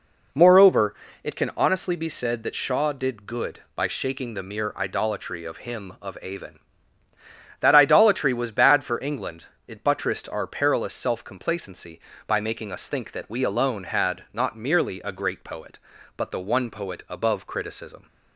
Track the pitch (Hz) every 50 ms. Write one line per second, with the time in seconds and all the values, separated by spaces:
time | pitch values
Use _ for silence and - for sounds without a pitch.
0 | _ _ _ _ _ _ _ 135 170 180 180 190 202 190 135 120 107 104 - -
1 | - - - _ _ 147 - - 143 120 - - 131 156 190 180 - - 175 160
2 | 160 160 - - 127 117 120 117 110 110 - - - - 127 135 151 151 143 127
3 | 127 131 123 104 101 104 117 120 107 85 78 - - _ _ - 95 95 - -
4 | - 131 131 - 131 120 110 98 92 95 104 107 107 104 - - 98 95 92 98
5 | 107 110 104 98 - - 90 85 82 82 82 - - 113 120 110 101 92 87 _
6 | 98 98 87 90 90 95 98 92 82 78 80 - _ _ _ _ _ _ _ _
7 | _ _ _ _ - - - - - - - _ - 131 143 147 143 135 151 170
8 | 220 220 190 - - 139 123 117 120 113 104 - 123 139 147 143 143 - 120 -
9 | - 143 151 120 98 87 82 82 - - _ _ _ - 113 - _ 143 143 -
10 | - 120 107 - - - - 107 98 - - - 143 143 139 120 110 98 - -
11 | - 131 120 - - - 104 90 - 160 170 170 - 98 90 - - 87 82 _
12 | _ - - - - - 107 107 104 110 113 - 110 101 92 - - - - 135
13 | 113 - - 92 87 _ 107 127 127 104 101 117 131 135 117 101 90 - - 104
14 | 98 92 90 87 - _ - 107 127 - - 113 107 135 170 175 143 107 92 92
15 | - 101 98 95 98 92 95 - _ - 80 80 78 - - - _ - - -
16 | - - _ - 107 - - 95 92 98 117 127 127 113 - 104 101 92 90 85
17 | - _ 90 90 113 113 107 95 - - - 101 87 82 - - 87 76 - -
18 | - _ _ _ _ _ _